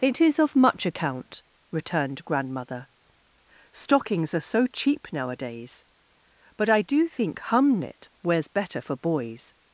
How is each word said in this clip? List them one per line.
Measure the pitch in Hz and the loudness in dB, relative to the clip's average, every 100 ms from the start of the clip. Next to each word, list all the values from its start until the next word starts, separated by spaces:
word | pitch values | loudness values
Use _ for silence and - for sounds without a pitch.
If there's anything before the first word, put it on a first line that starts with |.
"It | 262 233 | 0 4
is | 330 294 | 4 4
of | 302 | 2
much | 262 254 - 180 | 6 4 4 -4
account," | - 151 127 - - _ _ _ | -2 -4 -4 -12 -18 _ _ _
returned | 160 - 165 139 135 | -8 -2 -2 -2 -6
grandmother. | - 143 131 131 123 123 123 _ _ _ _ _ _ _ _ | -4 -4 -2 -8 -8 -12 -14 _ _ _ _ _ _ _ _
"Stockings | - - 277 - 185 160 | -14 0 0 2 -2 0
are | 170 | -2
so | - 220 | -2 0
cheap | 254 - 277 294 - | 0 0 -2 -2 -4
nowadays; | 151 127 127 123 117 120 - _ _ _ _ _ _ _ - | -6 -6 -6 -8 -10 -14 -18 _ _ _ _ _ _ _ -4
but | 214 | 2
I | 214 | 2
do | 196 285 330 | 4 0 0
think | - 190 - | 0 -2 -4
hum | - 240 285 220 | 0 4 4 4
knit | 139 - - _ | -2 -10 -20 _
wears | 175 165 - | 0 0 0
better | 196 190 127 | -4 -2 -8
for | - 135 | -6 -4
boys. | 170 156 117 117 - _ _ | 0 -2 -4 -10 -16 _ _